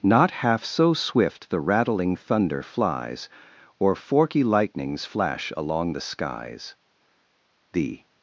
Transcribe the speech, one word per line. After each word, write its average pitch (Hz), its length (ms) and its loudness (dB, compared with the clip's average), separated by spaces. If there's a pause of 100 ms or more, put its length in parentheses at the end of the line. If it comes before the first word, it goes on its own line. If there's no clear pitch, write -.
Not 120 280 6
half 117 340 0
so 165 300 2
swift - 560 0
the 90 80 0
rattling 92 560 0
thunder 87 480 -2
flies, 64 680 -4 (480)
Or 98 160 2
forky 147 500 0
lightnings 104 640 0
flash - 540 -4
along 80 340 -2
the 69 100 -6
skies. 60 760 -10 (960)
The 67 320 -2 (180)